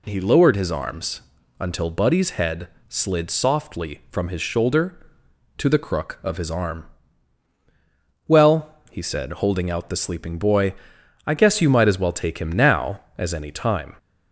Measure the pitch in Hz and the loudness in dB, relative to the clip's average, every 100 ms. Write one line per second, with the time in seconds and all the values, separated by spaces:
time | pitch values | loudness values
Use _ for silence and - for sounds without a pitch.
0 | - 98 95 147 175 101 90 78 58 78 | -6 -4 2 6 6 4 -2 -4 -6 -8
1 | - - _ _ _ _ 87 - 85 82 | -10 -10 _ _ _ _ -8 -4 -4 0
2 | 110 180 185 - 82 82 - _ _ - | 2 2 -2 -2 -4 -4 -12 _ _ -6
3 | - 87 85 - 127 151 - 85 82 71 | -2 -2 -2 0 0 0 -4 -8 -8 -10
4 | _ - 90 87 - 113 120 147 180 - | _ -6 -4 -6 -4 0 2 2 -2 -8
5 | - _ _ _ _ - - 147 - 78 | -20 _ _ _ _ -4 0 0 0 -4
6 | - - 92 87 82 82 85 82 - _ | -4 -8 -8 -6 -6 -4 -6 -8 -14 _
7 | _ _ _ _ _ _ _ _ _ _ | _ _ _ _ _ _ _ _ _ _
8 | _ _ - 156 151 160 - _ _ - | _ _ 4 6 6 4 -2 _ _ -10
9 | 82 73 67 - 101 92 90 87 - 90 | -6 -6 -6 -2 0 0 -2 -4 -4 -6
10 | - 85 82 82 104 101 98 - - _ | -4 -6 -6 -2 2 2 0 -4 -20 _
11 | _ _ - 151 214 - 156 123 107 92 | _ _ -6 4 4 4 4 6 4 4
12 | 90 85 85 - 80 87 139 85 67 101 | 0 -2 -6 -4 -4 2 4 4 -2 -8
13 | _ - 82 82 73 - 117 92 71 - | _ -8 -6 -6 -10 -4 -2 -2 -6 -20
14 | _ _ _ | _ _ _